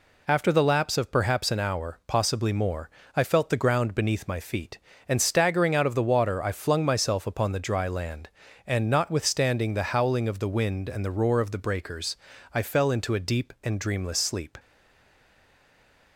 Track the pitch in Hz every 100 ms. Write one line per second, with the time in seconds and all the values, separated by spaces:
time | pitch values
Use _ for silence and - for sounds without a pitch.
0 | _ _ - 147 - 160 143 147 156 -
1 | 120 127 98 127 - 107 101 90 82 -
2 | - 117 107 117 110 104 104 80 78 -
3 | - - 127 165 - 135 123 123 120 101
4 | 107 107 - 90 - 101 80 - _ -
5 | - 123 - 170 175 175 170 151 143 120
6 | 117 123 110 92 101 - - 151 151 123
7 | - 98 - - 107 95 92 98 92 90
8 | 85 78 80 _ - - - 123 110 143
9 | - 156 - - 131 120 110 104 92 123
10 | 123 127 113 98 104 107 107 95 95 110
11 | 95 95 113 120 107 104 101 95 - 85
12 | - - - - - 120 110 143 139 123
13 | - 107 90 120 - - 117 104 104 98
14 | 90 82 - 101 78 - _ _ _ _
15 | _ _ _ _ _ _ _ _ _ _
16 | _